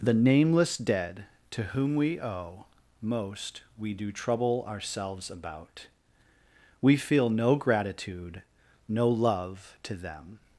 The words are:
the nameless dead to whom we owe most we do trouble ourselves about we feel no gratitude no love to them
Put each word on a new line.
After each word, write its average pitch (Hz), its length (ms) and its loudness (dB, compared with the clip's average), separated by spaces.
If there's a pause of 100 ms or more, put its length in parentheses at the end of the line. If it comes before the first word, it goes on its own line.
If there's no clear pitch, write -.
the 113 120 4
nameless 151 600 4
dead 98 480 -2 (260)
to - 100 -6
whom 135 340 -2
we 151 240 0
owe 92 460 -8 (380)
most 107 580 -6 (180)
we 107 140 -4
do 101 180 -6
trouble 120 540 0
ourselves 98 640 -8
about 82 580 -14 (960)
we 139 140 8
feel 135 340 2
no 117 260 4
gratitude 95 880 -2 (460)
no 117 220 2
love 98 760 -2
to - 120 -8
them 85 440 -12 (180)